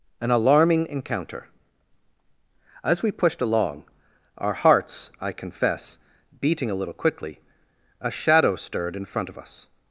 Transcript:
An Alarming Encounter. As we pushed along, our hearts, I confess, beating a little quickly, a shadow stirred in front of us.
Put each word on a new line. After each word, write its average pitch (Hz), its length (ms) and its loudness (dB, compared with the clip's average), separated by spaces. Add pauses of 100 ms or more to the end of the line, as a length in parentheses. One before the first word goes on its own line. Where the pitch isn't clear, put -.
(180)
An 120 120 -2
Alarming 151 560 4
Encounter. 110 600 -8 (1400)
As 175 180 0
we 220 100 2
pushed - 300 0
along, 104 420 0 (540)
our 101 160 -2
hearts, - 680 2
I 98 120 -4
confess, - 680 -4 (420)
beating 139 300 -2
a 101 60 -4
little 92 180 -4
quickly, - 460 -4 (600)
a 123 120 -4
shadow 156 440 2
stirred 87 400 -6
in 98 100 -6
front 101 240 -6
of - 80 -16
us. - 300 -18 (240)